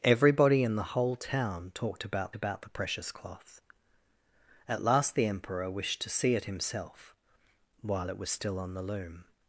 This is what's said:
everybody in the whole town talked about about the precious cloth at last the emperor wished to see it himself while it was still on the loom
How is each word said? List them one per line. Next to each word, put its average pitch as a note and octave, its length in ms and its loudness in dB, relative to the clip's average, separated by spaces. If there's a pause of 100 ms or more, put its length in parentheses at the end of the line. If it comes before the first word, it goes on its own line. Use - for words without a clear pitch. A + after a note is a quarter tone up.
everybody C#3 600 6
in A2 140 2
the G2+ 200 -2
whole B2 180 2
town F#2+ 600 -4
talked - 280 -4
about G2 300 -4
about G2+ 280 -4
the - 80 -18
precious - 420 -6
cloth - 500 -14 (1040)
at A2 160 -2
last C3 320 4
the A#2+ 100 4
emperor F#2 460 -2
wished G2 300 -4
to - 80 -8
see B2 260 2
it G2+ 80 -2
himself - 720 -8 (680)
while F#2+ 280 -2
it F#2+ 80 -6
was G2 120 -6
still F#2+ 300 -4
on F#2 160 -6
the F#2 80 -6
loom F2+ 400 -6 (240)